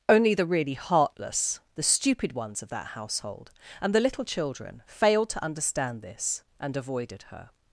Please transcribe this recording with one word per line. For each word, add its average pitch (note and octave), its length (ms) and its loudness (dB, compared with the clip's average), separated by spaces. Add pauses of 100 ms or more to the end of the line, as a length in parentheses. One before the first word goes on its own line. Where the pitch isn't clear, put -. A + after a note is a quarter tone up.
Only A3 240 8
the F#3+ 120 2
really D#3+ 280 0
heartless, - 840 0 (160)
the D#3 80 -4
stupid A#3+ 500 2
ones A2 280 -8
of A2 100 -14
that G#2+ 180 -8
household, G#2+ 640 -8 (300)
and G3 120 0
the A3 80 6
little C4 240 0
children B2+ 640 -6
failed G#3+ 440 4
to - 120 -4
understand C#3+ 580 -4
this - 400 -6 (180)
and C#3 160 -6
avoided B2 540 -6
her. - 220 -16 (220)